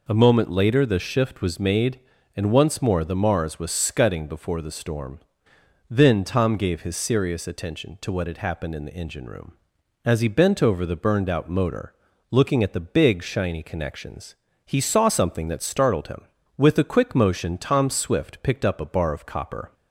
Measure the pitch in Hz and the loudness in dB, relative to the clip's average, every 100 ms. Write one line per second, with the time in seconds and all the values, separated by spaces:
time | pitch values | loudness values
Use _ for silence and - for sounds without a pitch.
0 | - 107 120 117 - 90 104 127 135 92 | 0 6 6 6 2 2 4 2 2 0
1 | - 135 131 - 95 87 98 101 127 127 | 0 -2 -2 -2 -4 0 0 2 0 -4
2 | _ _ _ - 104 120 151 - 127 87 | _ _ _ -2 4 4 4 2 2 2
3 | 78 92 107 95 80 - 82 - - - | 0 0 2 2 -2 -6 -8 -4 -4 2
4 | 113 85 76 76 - 82 78 - - 73 | 0 0 -8 -10 -6 -6 -6 -10 -8 -8
5 | 67 67 _ _ _ _ _ _ _ 113 | -10 -14 _ _ _ _ _ _ _ 6
6 | 147 104 92 120 113 107 98 82 87 85 | 6 6 2 2 2 2 -2 -2 -6 -8
7 | - 110 90 85 - 82 85 80 - 87 | -2 0 0 -4 -8 -8 -10 -10 -14 -12
8 | - 92 85 82 90 85 82 78 73 87 | -6 -4 -6 -6 -6 -6 -8 -8 -10 -10
9 | 80 76 60 50 50 _ _ _ _ _ | -10 -10 -14 -14 -18 _ _ _ _ _
10 | 117 117 117 104 185 202 135 90 87 82 | 0 2 2 4 2 4 2 2 -2 -2
11 | 107 104 92 82 78 90 90 58 - _ | 0 0 0 -4 -2 -2 -2 -4 -12 _
12 | _ _ _ 117 139 135 98 - 85 160 | _ _ _ 2 2 2 0 -2 -2 4
13 | 147 90 - - 90 82 - 85 71 - | 4 2 -4 -4 -4 -6 -8 -8 -8 -10
14 | - - - _ _ _ _ 135 - 220 | -16 -16 -18 _ _ _ _ -4 0 2
15 | 220 - 90 - 80 73 - - 135 85 | 2 2 0 -2 -6 -6 -6 0 0 0
16 | - - _ _ _ - 143 - - - | -6 -16 _ _ _ 4 4 4 2 2
17 | 247 139 101 90 87 90 - 139 135 - | 2 2 2 2 -6 -6 0 0 0 -2
18 | - 92 - - - 123 107 - 78 92 | -2 -2 -4 -6 -4 -2 -2 -2 -4 -2
19 | 85 73 - 76 69 57 - _ _ | 0 -4 -8 -10 -8 -10 -12 _ _